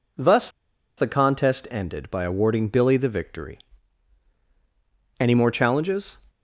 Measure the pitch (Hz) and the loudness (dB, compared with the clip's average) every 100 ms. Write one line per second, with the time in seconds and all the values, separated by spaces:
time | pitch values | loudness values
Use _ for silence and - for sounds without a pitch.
0 | _ - 139 220 - _ _ _ _ _ | _ -2 2 2 2 _ _ _ _ _
1 | 123 143 135 135 135 131 - 117 90 78 | -2 2 2 2 0 0 -8 -8 -8 -8
2 | 71 95 90 95 110 113 107 127 123 135 | -8 -6 -4 0 0 0 0 2 2 2
3 | 131 98 82 80 71 - _ - _ _ | 0 -4 -8 -14 -14 -18 _ -20 _ _
4 | _ _ _ _ _ _ _ _ _ _ | _ _ _ _ _ _ _ _ _ _
5 | _ _ 120 120 120 - 120 139 170 196 | _ _ 2 4 2 2 0 2 -2 -6
6 | - - _ _ | -8 -18 _ _